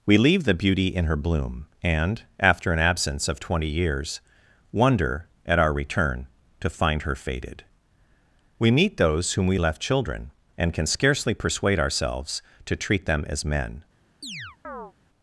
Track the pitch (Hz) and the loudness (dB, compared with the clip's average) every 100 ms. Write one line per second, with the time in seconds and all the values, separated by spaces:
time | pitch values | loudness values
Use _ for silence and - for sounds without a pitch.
0 | - 104 131 196 131 87 98 92 92 92 | 6 6 6 4 2 2 2 2 0 0
1 | 80 76 80 80 64 62 - _ 87 78 | 0 0 0 0 -2 -8 -14 _ -2 0
2 | 85 113 - - 98 85 95 80 82 87 | 0 -4 -10 2 4 4 0 2 2 2
3 | - 71 - 71 - 85 78 76 87 69 | -4 -4 -4 -6 -4 -2 0 0 -2 -2
4 | 73 - _ _ _ _ _ 98 127 117 | -6 -12 _ _ _ _ _ 0 2 2
5 | 69 69 - _ - 85 78 71 71 - | 0 -4 -10 _ 0 2 2 0 -4 -2
6 | 76 62 65 _ _ _ 82 - 82 76 | -2 -4 -10 _ _ _ -8 0 0 0
7 | 78 65 - 64 - - _ _ _ _ | -4 -6 -6 -8 -10 -16 _ _ _ _
8 | _ _ _ _ _ _ 113 131 202 - | _ _ _ _ _ _ 2 4 2 2
9 | 82 78 87 - 92 95 82 - - 135 | 2 2 -2 0 2 2 0 -2 -2 -2
10 | 101 55 64 _ _ - 85 - 78 - | -2 -8 -12 _ _ -4 -2 0 -4 2
11 | 135 143 127 104 87 - 101 95 69 - | 2 2 -2 -2 -4 0 0 2 0 -2
12 | 64 62 71 - _ _ - 85 - 98 | -4 -6 -8 -12 _ _ -8 -6 0 -2
13 | - 78 - 76 78 73 57 65 - _ | 0 -2 -2 -6 -2 -2 -4 -12 -18 _
14 | _ _ - - - 1047 - 508 403 _ | _ _ -16 -16 -16 -16 -14 -14 -16 _
15 | _ _ | _ _